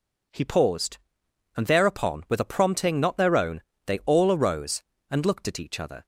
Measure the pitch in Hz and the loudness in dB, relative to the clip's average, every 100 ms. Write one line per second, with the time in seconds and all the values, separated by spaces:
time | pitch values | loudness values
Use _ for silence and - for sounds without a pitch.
0 | _ _ _ - 135 185 123 85 - - | _ _ _ -8 0 2 2 0 -8 -10
1 | _ _ _ _ _ - 113 160 196 - | _ _ _ _ _ -6 2 4 2 0
2 | 95 76 - 117 - - 190 185 180 151 | -4 -4 -4 -4 -2 0 0 2 -2 0
3 | 139 - 185 156 85 80 _ _ - 98 | -2 0 2 2 0 -6 _ _ -6 -4
4 | - 156 185 180 110 80 71 - _ _ | 2 4 4 2 2 0 -6 -10 _ _
5 | _ 139 180 - - - 78 - 78 69 | _ -2 -2 -2 -6 -8 -10 -10 -10 -12